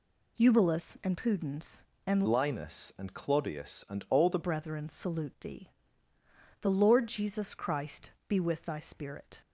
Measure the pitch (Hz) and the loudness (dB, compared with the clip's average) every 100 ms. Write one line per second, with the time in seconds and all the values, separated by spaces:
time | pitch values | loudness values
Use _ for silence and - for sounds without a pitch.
0 | _ _ _ - 240 226 180 165 - - | _ _ _ 6 6 8 4 2 -4 -6
1 | 190 175 240 196 156 147 - - _ _ | -4 -2 0 0 -2 -6 -8 -14 _ _
2 | - 196 196 123 143 104 78 - - - | -2 0 2 2 2 -2 -4 -4 -4 -6
3 | 95 - - 143 120 73 69 - - 101 | -10 -8 0 0 2 -6 -4 -4 -4 -8
4 | - 135 175 180 175 156 156 156 151 - | 0 2 4 2 -2 -4 -6 -8 -8 -6
5 | 185 160 151 _ - - 190 _ _ _ | -6 -4 -6 _ -12 -12 -16 _ _ _
6 | _ _ _ _ - _ 196 190 208 247 | _ _ _ _ -20 _ 0 4 6 6
7 | 226 - 208 208 208 - - 147 147 - | 4 -4 -4 -4 -8 -8 -4 -4 -4 -8
8 | - _ _ 196 170 156 - 151 - - | -12 _ _ 0 2 -2 -4 -6 -8 -8
9 | 143 147 - - _ | -10 -10 -16 -20 _